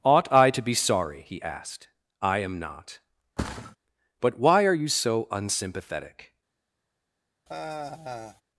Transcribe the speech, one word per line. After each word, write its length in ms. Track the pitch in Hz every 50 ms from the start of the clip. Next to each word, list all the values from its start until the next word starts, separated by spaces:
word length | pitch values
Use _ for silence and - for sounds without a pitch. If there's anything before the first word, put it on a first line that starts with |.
| -
"Ought 280 | 135 143 165 - -
I 180 | 135 131 131 131
to 140 | 127 - 113
be 100 | 120 120
sorry?" 480 | - - - 107 92 87 76 71 71 -
he 180 | - 95 -
asked. 480 | - 82 76 76 - - - - - _ _ _ _ _ _ _
"I 180 | 104 95 95 104
am 200 | 98 95 92 87
not." 400 | 82 76 - 80 - - - - _ _ _ _ _ _ _ - - - - - - - - _ _ _ _ _ _ _ _ _
"But 180 | - 123 -
why 260 | - 120 156 175 202 202
are 100 | 196 180
you 120 | 156 147
so 400 | 151 - - - 120 113 113 113 -
unsympathetic?" 1040 | - 101 101 101 - - 101 92 90 95 - - - 76 71 - _ - - _ _ _ _ _ _ _ _ _ _ _ _ _ _ _ _ _ _ _ _ _ _ _ _ _ 160 160 160 156 156 151 147 143 - 160 160 131 123 113 113 110 101 _ _ _ _